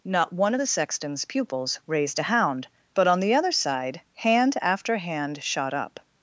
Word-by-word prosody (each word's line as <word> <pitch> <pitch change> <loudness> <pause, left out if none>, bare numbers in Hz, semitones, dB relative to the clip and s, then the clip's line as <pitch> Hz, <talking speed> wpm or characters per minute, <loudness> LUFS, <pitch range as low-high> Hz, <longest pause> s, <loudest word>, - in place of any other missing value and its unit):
Not 180 -2 0
one 200 +6 +2
of - - -1
the 280 0 -1
sexton's 150 - -1
pupils 130 - -3
raised 150 -2 -1
a - - +1
hound, 190 - +1 0.3
but 190 -1 +4
on 180 0 +5
the 205 +6 +3
other 345 +6 +3
side 135 - -1
hand 240 +4 +3
after 195 +5 0
hand 150 -6 -5
shot 135 -2 -2
up. 140 - -5
175 Hz, 185 wpm, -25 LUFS, 145-225 Hz, 0.3 s, on